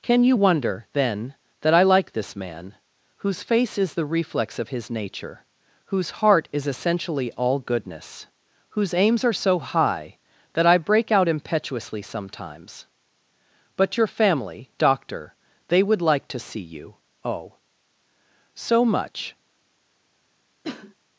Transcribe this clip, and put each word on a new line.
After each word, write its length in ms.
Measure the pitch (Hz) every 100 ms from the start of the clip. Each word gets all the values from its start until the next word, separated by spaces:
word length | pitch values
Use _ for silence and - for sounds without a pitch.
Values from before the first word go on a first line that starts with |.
Can 220 | - 247
you 120 | 247
wonder, 520 | 247 196 165 120 95 -
then, 400 | 143 127 104 123 - _ _
that 140 | 160
I 80 | 165
like 320 | 190 190 -
this 200 | - 101
man, 420 | 98 92 82 92 - _ _ _ _
whose 260 | 196 185
face 340 | - 233 247 -
is 180 | 190
the 120 | - 147
reflex 540 | 165 160 147 110 -
of 80 | 113
his 240 | 123 -
nature, 540 | 113 101 - 78 - _ _ _ _ _
whose 260 | 190 180
heart 360 | - 214 180 -
is 160 | 147 139
essentially 640 | 131 175 170 - 143 127
all 260 | - 123 135
goodness, 680 | 120 120 98 82 - - - _ _ _ _
whose 240 | 214 202
aims 300 | 175 208 233
are 100 | 247
so 240 | - 202 180
high, 600 | 127 170 135 87 76 _ _ _ _
that 140 | - 170
I 100 | 175
break 320 | 160 214 220
out 180 | 208 175
impetuously 760 | 156 - 160 - 127 - 107
sometimes: 840 | 98 110 95 - 87 76 82 - - _ _ _ _ _ _ _ _ -
"But 220 | 190 -
your 80 | 220
family, 640 | - 214 151 98 85 127 _
Doctor, 560 | 147 135 - 92 76 _ _ _ _
they 160 | 180
would 200 | 196 208
like 260 | 165 143 _
to 100 | 123
see 240 | - 110
you, 360 | 82 78 85 110 _ _
oh! 320 | 127 95 90 _ _ _ _ _ _ _ _ _ _
so 320 | - - 233 240
much. 480 | 147 80 - - - _ _ _ _ _ _ _ _ _ _ _ _ - - - _ _